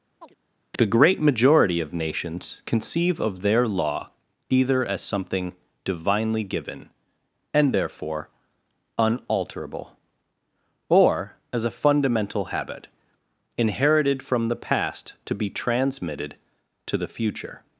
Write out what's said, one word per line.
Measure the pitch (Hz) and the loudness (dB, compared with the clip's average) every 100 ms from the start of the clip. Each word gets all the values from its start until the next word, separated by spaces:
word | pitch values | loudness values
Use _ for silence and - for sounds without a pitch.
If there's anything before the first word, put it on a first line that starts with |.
| _ _ 330 _ _ _ _ - | _ _ -20 _ _ _ _ -2
The | 110 | 2
great | 113 156 190 | 6 4 4
majority | 151 117 127 156 101 85 | 0 4 4 6 4 0
of | 78 | -2
nations | 82 80 - 85 85 - - - | -4 -4 -4 -6 -6 -8 -10 -4
conceive | 117 - 170 175 165 | -2 0 0 0 0
of | 113 92 | -4 -2
their | 101 113 120 | 0 2 2
law, | 92 76 73 - _ _ _ _ | 0 0 -2 -8 _ _ _ _
either | 131 127 131 123 | 2 2 0 0
as | 95 | -4
something | - 101 95 95 90 - _ _ - | -2 -4 -2 -4 -4 -8 _ _ -6
Divinely | 87 85 104 110 110 | -2 0 0 0 -2
given, | 98 95 73 71 - _ _ _ _ _ _ | -2 -6 -6 -14 -16 _ _ _ _ _ _
and | 147 143 | 2 2
therefore | 104 85 - 78 78 - _ _ _ _ _ _ - | 2 -2 -6 -6 -6 -8 _ _ _ _ _ _ 0
unalterable, | 110 120 - 107 87 - 73 80 78 _ _ _ _ _ _ _ _ _ _ | 0 0 -2 -2 -2 -8 -8 -10 -12 _ _ _ _ _ _ _ _ _ _
or | 185 147 80 98 - _ | 6 6 4 -4 -14 _
as | 120 | -2
a | 113 | -2
fundamental | - 147 147 135 117 101 104 95 | 2 2 4 2 2 0 -2 -2
habit, | 82 67 - - _ _ _ _ _ _ - | -4 -6 -10 -14 _ _ _ _ _ _ -2
inherited | 113 92 143 156 139 135 | 0 2 2 2 2 -2
from | 131 123 113 | -2 -2 0
the | 117 | -4
past | - 123 80 - - - | -2 -2 0 -6 -12 -16
to | - | -8
be | 101 104 | -4 -2
transmitted | - - 120 135 135 85 73 76 - _ _ _ _ | -2 -2 0 0 -2 -6 -6 -8 -10 _ _ _ _
to | - 95 | -6 -4
the | 87 | -4
future. | - 113 - - - _ | -2 -4 -4 -12 -14 _